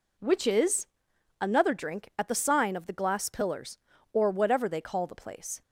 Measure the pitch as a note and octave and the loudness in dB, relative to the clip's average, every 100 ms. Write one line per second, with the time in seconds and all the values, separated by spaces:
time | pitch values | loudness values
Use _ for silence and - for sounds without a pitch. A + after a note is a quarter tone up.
0 | _ _ G#3+ F#4+ A#3+ G3+ F4 - - _ | _ _ 0 2 4 2 2 0 -4 _
1 | _ _ _ _ G3 B3 E4 - D#3 F#3 | _ _ _ _ 2 4 2 0 -6 -10
2 | - - G#3 A#3 - D4 G#3+ F3+ E3+ F#3 | -10 -8 -4 -2 2 2 2 -4 -8 -4
3 | F#3+ G3 - - G3+ D3 - - _ _ | -2 -2 -4 -4 -4 -4 -10 -18 _ _
4 | _ A3 G#3 F#3+ G#3 B3+ A3 D#3+ - F#3+ | _ 2 2 4 2 2 0 -4 -4 -4
5 | F3 - - - - - _ | -4 -8 -14 -14 -12 -12 _